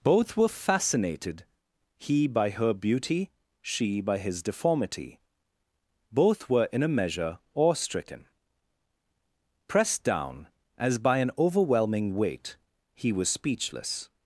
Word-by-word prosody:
Both 225 +2 +4
were 225 0 +5
fascinated 105 - -1 0.6
he 145 0 +2
by 115 -7 +1
her 115 +2 0
beauty, 130 - -1 0.3
she 100 -3 -2
by 100 0 -1
his 95 -3 -5
deformity. 145 - -2 0.9
Both 210 - +3
were 120 -3 +4
in 120 - -1
a 155 - +2
measure 90 - -2 0.2
awe 160 +3 +4
stricken. - - -5 1.4
Pressed - - +2
down, 70 +3 -3 0.3
as 125 0 +1
by 130 +3 +3
an 130 -1 +1
overwhelming 115 - +2
weight, 100 -11 -3 0.4
he 115 - -1
was 95 -2 0
speechless. - - -3
115 Hz, 120 wpm, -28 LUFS, 100-155 Hz, 1.4 s, were